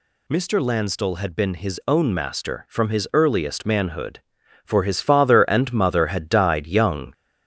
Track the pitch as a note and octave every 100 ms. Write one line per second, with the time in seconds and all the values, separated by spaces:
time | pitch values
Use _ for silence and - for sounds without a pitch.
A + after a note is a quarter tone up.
0 | _ _ _ D#3 - G#3 B2 A#2 G#2 -
1 | G2 F2 G2 E2+ G2 E2+ G2 F2+ - D#3
2 | D3 F2 C2+ - - B1 - - A2 G#2+
3 | F#2+ D3+ D#3+ G#2+ D2 - G#2+ G#2+ F#2 D2
4 | A1 - _ _ _ _ _ G#2 F#2+ F#2
5 | - C#3+ C3+ A#2 - A2 C3 A#2+ F#2 F2
6 | D#2+ F#2 D#2 G#2+ F2+ D#2 D#2 G2 G#2+ D2
7 | - - _ _